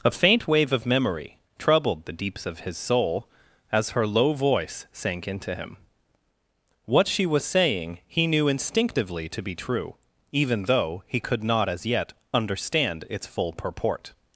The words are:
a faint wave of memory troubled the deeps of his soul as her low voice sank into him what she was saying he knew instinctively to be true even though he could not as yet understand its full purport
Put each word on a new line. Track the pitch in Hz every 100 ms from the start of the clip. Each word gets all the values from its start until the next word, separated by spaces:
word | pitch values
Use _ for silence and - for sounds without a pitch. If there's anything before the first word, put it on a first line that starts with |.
a | 123
faint | - 180 226 -
wave | 156 147
of | 131
memory | 123 131 120 82 71 - _ -
troubled | - 156 135 78
the | -
deeps | 85 101 -
of | 92 82
his | 92 82
soul | - 123 92 90 - _ _ _ _
as | 110 110
her | 123 107
low | 107 139
voice | 143 139 110 78 - -
sank | - 101 90 98
into | 98 -
him | 87 - - - _ _ _ _ _ _ _ _ _
what | - 135 196
she | -
was | 180 147
saying | - 185 170 95 82 85 _
he | -
knew | 165 151 147
instinctively | 135 - 220 233 - 95 85 80
to | -
be | 95
true | 113 - 120 85 - _ _ _
even | 143 139 113
though | 95 127 82 87
he | _ 120
could | - 117
not | 110 113 95
as | 87
yet | 107 117 85 - _
understand | 123 107 98 - 160 120 82 -
its | 104 -
full | - 85
purport | - 92 - 110 85 - _ _